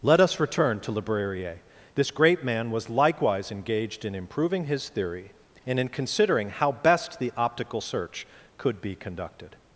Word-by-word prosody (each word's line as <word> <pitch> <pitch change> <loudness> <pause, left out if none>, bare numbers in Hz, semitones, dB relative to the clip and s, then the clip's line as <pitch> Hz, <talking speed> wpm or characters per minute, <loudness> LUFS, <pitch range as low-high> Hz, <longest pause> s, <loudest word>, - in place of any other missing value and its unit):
Let 155 +5 +7
us 185 -1 +6
return 125 -7 +2
to - - -6
Leverrier. 100 -5 -3 0.3
This 140 -1 +2
great 160 +2 +5
man 115 -2 -1
was 115 +1 -3
likewise 115 -6 +2
engaged 110 +1 -4
in 105 -3 -5
improving 160 - -2
his 145 -1 -3
theory 90 -4 -6 0.3
and 125 0 -1
in 125 0 0
considering 130 - +2
how 140 +7 +1
best 170 +1 +3
the 125 -1 -3
optical 120 0 -2
search - - -6 0.3
could - - -2
be 100 -2 -7
conducted. 90 -2 -12
120 Hz, 160 wpm, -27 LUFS, 100-145 Hz, 0.3 s, Let